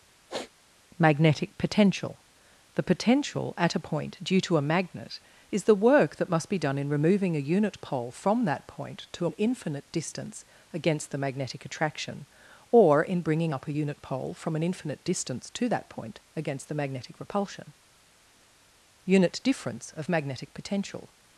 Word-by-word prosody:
MAGNETIC 160 +1 +4
POTENTIAL. 190 +1 +2 0.5
The - - 0
potential 240 - +2
at 170 +1 +3
a 195 - -1
point 155 - -6
due 185 +3 +4
to 170 -2 +1
a 150 - +2
magnet 170 +4 -2 0.3
is 200 -4 -2
the 220 - +8
work 215 - +6
that 175 +1 -3
must 165 0 0
be 200 - 0
done 140 -5 -1
in 140 0 -3
removing 165 +4 +3
a 140 -1 -3
unit 195 +4 +1
pole 125 -3 -5
from 210 - +1
that - - -2
point - - -12
to 175 - -3
an 165 - 0
infinite 210 - -2
distance 170 +6 -7 0.3
against 155 -2 -1
the 145 - -5
magnetic 135 0 -5
attraction, 155 0 -5 0.4
or 160 - +9
in 175 -1 -2
bringing 160 +1 0
up 135 -2 -6
a 150 - -5
unit 145 0 -4
pole 135 -1 -6
from 170 -2 -5
an 155 - -1
infinite 170 -5 -5
distance 170 -9 -4
to 245 - -2
that - - -2
point - - -13
against 155 -4 -6
the 160 - -6
magnetic 135 -5 -6
repulsion. 200 -6 -6 1.3
UNIT 185 -2 +4
DIFFERENCE 130 - -2
OF 155 +2 -9
MAGNETIC 145 -4 -3
POTENTIAL. 200 -1 -6
165 Hz, 160 wpm, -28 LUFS, 145-190 Hz, 1.3 s, or